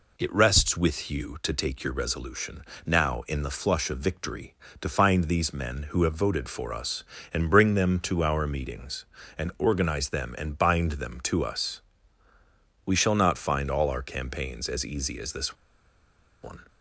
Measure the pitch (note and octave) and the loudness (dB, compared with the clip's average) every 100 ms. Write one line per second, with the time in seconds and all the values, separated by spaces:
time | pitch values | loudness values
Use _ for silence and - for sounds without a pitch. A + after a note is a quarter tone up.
0 | _ _ F2 F#2+ A2 G2 - - E2+ - | _ _ -2 4 6 6 4 2 2 0
1 | - - G#1+ C#2 - C#2+ D2+ B1 C2+ C2 | -6 -6 -6 -8 -4 -2 -4 -4 -6 -4
2 | B1 - A#1+ B1 - - - - - E2 | -4 -4 -8 -8 -10 -10 -16 -12 0 2
3 | D2 A#1+ - D2 C#2 - G2+ F2+ - C#2 | 2 -2 -4 -2 -2 -2 2 2 0 0
4 | D2 - - A1 - _ - - - - | -2 -2 -8 -8 -12 _ -20 -8 -4 4
5 | G2 F#2 D#2+ E2+ E2 C#2 B1 C2 D2 F2 | 6 6 4 2 0 -4 -6 -6 -2 2
6 | E2 D#2+ G2+ D#2+ B1 - A#1 A1+ A#1 - | 2 2 0 0 -4 -8 -6 -6 -6 -8
7 | - - - D#2+ E2 G2 G#2+ G2+ F#2 F#2 | -10 -18 -6 -2 6 8 8 4 4 2
8 | - F2 D#2 D#2 D2+ C#2 B1+ A1+ A#1+ - | 0 0 2 2 0 -2 -6 -10 -10 -12
9 | - - - - E2 - A#2 F#2+ E2+ D2 | -14 -20 -16 -6 -6 0 2 4 2 0
10 | C#2 D2 B1 - D2+ C#2+ E2+ E2+ E2 C#2+ | -2 -4 -6 -6 -8 2 2 4 2 -2
11 | B1 C2 - F2 A#1 - - - _ _ | -6 -6 -2 0 -2 -4 -8 -8 _ _
12 | _ _ _ _ _ _ _ _ - F#2+ | _ _ _ _ _ _ _ _ 0 2
13 | A2 G#2 F#2 - - C#2 C#2 C#2 D2 B1+ | 4 4 2 2 -2 -2 0 0 0 0
14 | B1+ C2+ B1+ - C2 A#1 B1+ B1+ B1 D2 | -6 -8 -6 -6 -8 -8 -6 -6 -6 -6
15 | C2+ A#1 A1 - - - _ _ _ _ | -6 -6 -8 -6 -8 -10 _ _ _ _
16 | _ _ _ _ - - - _ | _ _ _ _ -16 -16 -20 _